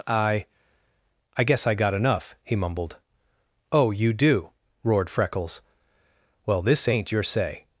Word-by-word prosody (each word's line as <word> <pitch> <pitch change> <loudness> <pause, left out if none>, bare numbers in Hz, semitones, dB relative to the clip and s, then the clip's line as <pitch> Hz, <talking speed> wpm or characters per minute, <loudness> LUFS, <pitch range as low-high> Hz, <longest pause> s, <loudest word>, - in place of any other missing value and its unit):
"I 110 -3 +1 0.9
I - - +4
guess - - +3
I 110 - +2
got 100 -1 +1
enough," 125 +7 -1
he 120 - -3
mumbled. 85 -4 -5 0.7
"Oh, 110 - +4
you 110 +3 +1
do?" 120 - +3 0.3
roared 100 -6 +1
Freckles. - - -3 0.8
"Well - - +1
this 140 +9 +4
ain't 120 -4 0
your 105 -1 0
say. 85 - -1
110 Hz, 140 wpm, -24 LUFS, 100-115 Hz, 0.9 s, I